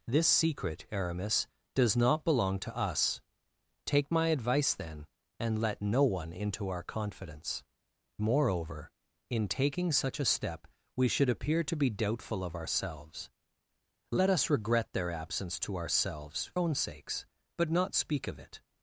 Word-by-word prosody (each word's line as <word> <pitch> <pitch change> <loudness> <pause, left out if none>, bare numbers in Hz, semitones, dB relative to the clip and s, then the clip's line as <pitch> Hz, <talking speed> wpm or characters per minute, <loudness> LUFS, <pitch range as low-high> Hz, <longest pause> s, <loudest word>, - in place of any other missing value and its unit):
"This 150 +7 +4
secret, 145 - +3
Aramis, 95 +1 0 0.3
does 120 -5 +5
not 125 +6 +3
belong 105 -12 +2
to - - -7
us; - - +1 0.6
take 145 0 +2
my 165 0 +2
advice, 140 -1 +3
then, 80 -2 -10 0.3
and 110 -1 -1
let 110 -2 -1
no 105 +7 +2
one 90 - 0
into 100 +1 -4
our 90 -1 -4
confidence. 95 -5 -6 0.6
Moreover, 95 - 0 0.4
in 110 -4 0
taking 145 - 0
such 135 -2 +2
a 140 -6 +3
step - - 0 0.3
we 130 0 +3
should 135 +2 +2
appear 155 +7 +1
to 165 +1 -2
be 140 -3 +3
doubtful 110 -2 -3
of 90 -1 -6
ourselves. 80 -2 -3 0.8
Let 190 +1 +3
us 185 -5 +3
regret 115 -3 +1
their 90 -1 -1
absence 85 +2 -3
to 100 - -2
ourselves 75 -3 0
own 170 -3 +1
sakes, - - -2 0.3
but 170 -2 +1
not 180 +3 +1
speak 145 -3 +2
of - - -7
it." - - -16
110 Hz, 150 wpm, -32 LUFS, 90-145 Hz, 0.8 s, does